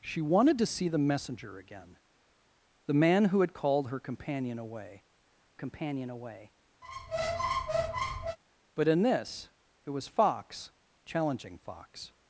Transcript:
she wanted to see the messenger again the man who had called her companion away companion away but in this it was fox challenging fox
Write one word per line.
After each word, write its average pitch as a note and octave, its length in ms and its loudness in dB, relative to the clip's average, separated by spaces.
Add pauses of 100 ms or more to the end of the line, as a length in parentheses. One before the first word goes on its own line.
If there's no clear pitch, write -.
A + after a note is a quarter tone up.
she - 160 -6
wanted G3 380 6
to A3+ 80 4
see F3+ 240 -2
the D#3+ 80 0
messenger C3+ 640 0
again F2+ 400 -18 (880)
the D3+ 60 0
man E3+ 320 6
who G3 160 4
had F3 120 2
called C#3 380 0
her C3 80 -6
companion B2+ 580 -6
away A2 460 -12 (500)
companion C3+ 540 -6
away A#2 420 -12 (2250)
but D3+ 140 2
in D#3+ 160 4
this F#3+ 460 -2 (360)
it D3 60 -8
was C#3 160 -6
fox - 640 0 (340)
challenging C3+ 540 -2
fox - 540 -16 (160)